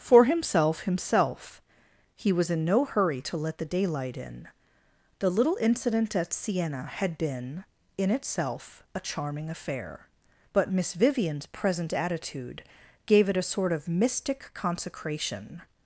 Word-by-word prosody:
For 240 -1 +10
himself 170 - +2
himself, 185 -2 0 0.5
he 205 - +1
was 175 -1 +2
in 160 -2 0
no 220 - +4
hurry 185 - +1
to 165 - -4
let 160 0 -4
the 160 - -6
daylight 155 -9 -1
in; - - -11 0.7
the 190 - +3
little 245 - +2
incident 225 -2 +1
at 175 -1 -1
Siena 170 - -2
had 185 -6 -4
been, 140 +3 -5 0.3
in 195 0 +2
itself, 265 +6 -3
a - - -2
charming 145 +2 -5
affair; 165 - -8 0.5
but 195 -1 +3
Miss 185 -2 0
Vivian's 180 - +2
present 175 -5 -2
attitude 165 -7 -4 0.4
gave 210 -1 +7
it 195 - +1
a 185 0 0
sort 185 -3 0
of 160 -1 -3
mystic 250 - 0
consecration. 170 -4 -5
180 Hz, 140 wpm, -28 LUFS, 160-210 Hz, 0.7 s, For